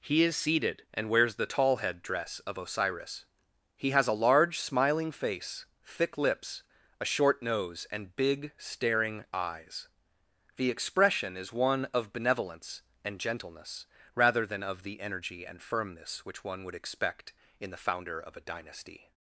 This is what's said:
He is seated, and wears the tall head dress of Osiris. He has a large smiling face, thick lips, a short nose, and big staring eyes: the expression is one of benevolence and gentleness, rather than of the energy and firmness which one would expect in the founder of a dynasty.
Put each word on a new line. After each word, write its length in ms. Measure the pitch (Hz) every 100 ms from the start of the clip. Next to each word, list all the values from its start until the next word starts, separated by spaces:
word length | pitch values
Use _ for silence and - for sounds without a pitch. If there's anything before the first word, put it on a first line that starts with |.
He 200 | - 151
is 120 | 165
seated, 460 | 160 156 160 110 80 _
and 160 | - 110
wears 260 | 117 117
the 100 | 107
tall 320 | 104 - 135 127
head 240 | 98 87
dress 380 | - 92 82 - -
of 100 | 95
Osiris. 680 | 87 - 98 85 82 - - _ _ _ _
He 140 | _ 135
has 180 | 139 123
a 60 |
large 440 | 107 117 139 170 165
smiling 540 | - 127 139 156 160
face, 540 | - 123 95 - - - _
thick 340 | - - 170 -
lips, 460 | 143 - - - _ _ _ _
a 40 |
short 380 | - - 143 139
nose, 420 | 117 110 90 85 -
and 240 | 107 95
big 380 | - 135 139 143 -
staring 680 | - - 117 110 110 107 -
eyes: 560 | 92 87 82 82 - - _ _ _ _ _ _
the 160 | - 127
expression 640 | 117 - - 196 - 98
is 160 | 92 92
one 320 | 117 131 135 131
of 200 | 123 104
benevolence 680 | 117 120 127 92 82 - - _ _
and 160 | 104 98
gentleness, 680 | 113 117 90 82 - - - _ -
rather 300 | - 120 117
than 180 | 107 101
of 200 | 98 95
the 180 | 98 104
energy 440 | 101 95 - 90
and 160 | 90 90
firmness 640 | - 117 104 82 76 -
which 200 | - -
one 180 | 98 92
would 120 | 92
expect 580 | 87 - - 95 - - _ _ _
in 100 | 95
the 140 | 87
founder 380 | - 90 87 82
of 160 | 80 -
a 40 |
dynasty. 680 | - 85 78 - - 87 _ _